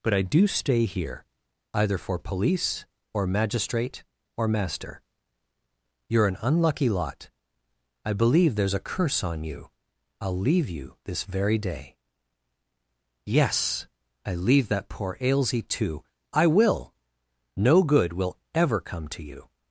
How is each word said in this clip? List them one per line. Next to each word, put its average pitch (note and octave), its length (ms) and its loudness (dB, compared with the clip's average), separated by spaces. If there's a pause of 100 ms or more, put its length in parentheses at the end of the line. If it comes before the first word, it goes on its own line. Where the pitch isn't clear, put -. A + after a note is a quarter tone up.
But G#2+ 100 0
I G2 100 2
do E3 240 4
stay A#2 380 0
here, D#2 400 -6 (480)
either G#2 240 0
for F2+ 200 -4
police, G2+ 680 -2 (280)
or G2 140 0
magistrate, A2 760 -2 (320)
or A2+ 120 -2
master. G#2 540 -4 (1080)
You're A2 180 4
an F#2+ 140 -2
unlucky D3+ 480 0
lot. F2+ 400 -4 (720)
I G#2+ 100 -2
believe B2 420 4
there's G2 180 2
a G2 60 0
curse - 440 -2
on E2+ 200 -2
you. D2 260 -8 (500)
I'll F#2+ 180 -2
leave C3 320 0
you C#2 260 -8 (100)
this - 180 -6
very G2 340 0
day. E2+ 400 -6 (1300)
Yes! - 600 0 (380)
I F#2 100 -2
leave A2 340 2
that - 200 -2
poor F#2+ 320 -6
Ailsie, B2+ 460 0
too. D#2+ 360 -2 (300)
I E3+ 140 4
will! G3 460 2 (640)
No C3+ 280 6
good B2 300 4
will F#2 240 -2 (180)
ever D#3 260 2
come D#2+ 280 -8
to - 140 -10
you!" C2 280 -14 (180)